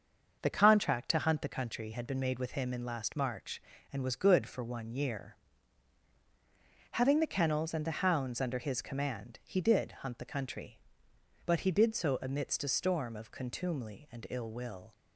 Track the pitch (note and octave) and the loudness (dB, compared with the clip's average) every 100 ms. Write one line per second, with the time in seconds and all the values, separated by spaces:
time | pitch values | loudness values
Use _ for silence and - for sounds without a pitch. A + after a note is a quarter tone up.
0 | _ _ _ _ D3+ - G#3 G#3+ - A#2+ | _ _ _ _ -4 6 8 8 4 -2
1 | - D#3 D#3+ D#3 C#3+ - B2 - A2 A2+ | 0 0 2 0 0 -4 -4 -4 -6 -6
2 | A#2+ C3 C3 B2+ B2+ C#3+ B2+ B2 A#2+ A#2 | -4 -2 0 0 -2 -2 -2 -2 -4 -4
3 | G2+ D3+ C3 G#2+ - - - - _ C#3 | -4 -2 -2 -4 -10 -12 -14 -20 _ -4
4 | C3 - G3 E3 G#2+ - A#2+ A#2+ A2+ B2 | -2 2 6 6 4 -8 -6 -6 -6 -2
5 | C#3+ G#2+ - - _ _ _ _ _ _ | -2 -4 -10 -20 _ _ _ _ _ _
6 | _ _ _ _ _ _ _ _ - - | _ _ _ _ _ _ _ _ -10 2
7 | A#3+ D4 D#4+ - E3 D3+ D#3+ D#3 D#3 D3 | 4 4 2 2 2 2 0 -2 -2 0
8 | F#3 D#3 C3 A#2+ B2+ B2+ D3 B2+ - C3+ | 2 2 0 -2 -2 -2 -2 -4 -4 -2
9 | C#3+ G#2+ G#2 - - F#3+ G3 F#3+ - - | -2 -4 -10 -16 -4 0 4 4 2 -6
10 | C3 A#2+ B2+ C#3+ C3+ - A2 - - _ | -8 -8 -6 -4 -4 -8 -10 -16 -20 _
11 | _ _ _ _ - E3+ F#3+ E3+ A3+ - | _ _ _ _ 0 2 2 4 4 4
12 | D#3 C3 C3 C#3+ C#3 - C#3+ - F#3 F3 | 0 0 -2 -4 -4 -4 -2 -2 0 0
13 | A#2+ A2 A2+ - B2+ - F3+ D#3 A2 G#2 | -2 -6 -10 -8 -6 -4 -2 -2 -4 -10
14 | - A#2 - B2+ A2+ A2+ B2 F#2+ G#2 _ | -12 -12 -6 -4 -4 -6 -6 -8 -14 _
15 | _ | _